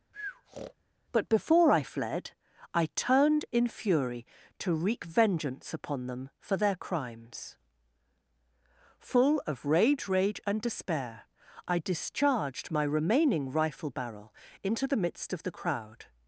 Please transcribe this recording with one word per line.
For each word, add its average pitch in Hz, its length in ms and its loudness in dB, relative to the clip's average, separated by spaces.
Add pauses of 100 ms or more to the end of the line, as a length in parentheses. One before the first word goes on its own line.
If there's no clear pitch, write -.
(1120)
But 202 180 0
before 320 420 6
I 160 120 4
fled 127 500 -6 (420)
I 165 200 2
turned 294 560 2
in 240 160 2
fury 131 600 -2 (320)
to 175 160 0
wreak 180 300 -2
vengeance 170 680 0
upon 139 320 -6
them 127 240 -8 (100)
for - 180 -4
their 196 180 0
crimes. 120 840 -8 (1400)
Full 277 480 2
of 143 180 -6
rage 196 420 2
rage 190 380 0
and 208 160 -2
despair, 135 680 -6 (400)
I 175 120 0
discharged 185 920 -2
my 151 120 2
remaining 156 680 2
rifle 156 380 -2
barrel 113 460 -8 (280)
into 226 240 -2
the 240 140 0
midst - 320 -4
of - 120 -6
the 175 120 -6
crowd. 110 500 -6 (200)